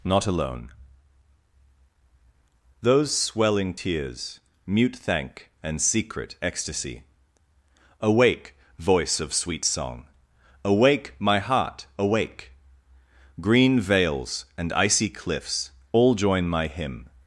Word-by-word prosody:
not 95 Hz, +3 st, +1 dB
alone 65 Hz, -10 st, -4 dB, 2.1 s
those 140 Hz, +4 st, +4 dB
swelling 105 Hz, -8 st, +1 dB
tears, 75 Hz, -9 st, -6 dB, 0.3 s
Mute 110 Hz, +7 st, +1 dB
thank, 75 Hz, -7 st, -5 dB
and 75 Hz, -1 st, -6 dB
secret -, -, 0 dB
ecstasy! -, -, -5 dB, 1.0 s
Awake, 110 Hz, +3 st, +3 dB, 0.2 s
Voice -, -, +2 dB
of -, -, -7 dB
sweet -, -, -1 dB
song! 60 Hz, 0 st, -2 dB, 0.6 s
Awake, 120 Hz, +9 st, +4 dB
my 100 Hz, 0 st, +2 dB
heart, 100 Hz, -, -2 dB
awake! 100 Hz, -9 st, -2 dB, 0.9 s
Green 125 Hz, +6 st, +5 dB
vales 90 Hz, -, 0 dB
and 85 Hz, -1 st, -6 dB
icy 100 Hz, +2 st, +4 dB
cliffs, 70 Hz, -5 st, -5 dB, 0.2 s
all 125 Hz, +2 st, +6 dB
join 95 Hz, -4 st, +1 dB
my 80 Hz, -2 st, -1 dB
hymn. 75 Hz, -9 st, -10 dB
100 Hz, 95 wpm, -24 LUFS, 80-110 Hz, 2.1 s, all